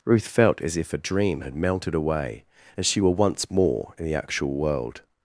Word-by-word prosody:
Ruth 115 -1 +4
felt 115 -3 +4
as 85 +1 -3
if 80 - -4
a - - 0
dream 95 +4 -1
had 70 0 -11
melted 90 +2 -2
away, 80 -3 -2 0.3
and - - -2
she - - +4
were 95 -3 +5
once 100 +3 +1
more 95 -1 +1
in 85 - -8
the 80 -1 -2
actual 70 -1 -2
world. 75 0 -3
85 Hz, 205 wpm, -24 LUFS, 75-95 Hz, 0.3 s, were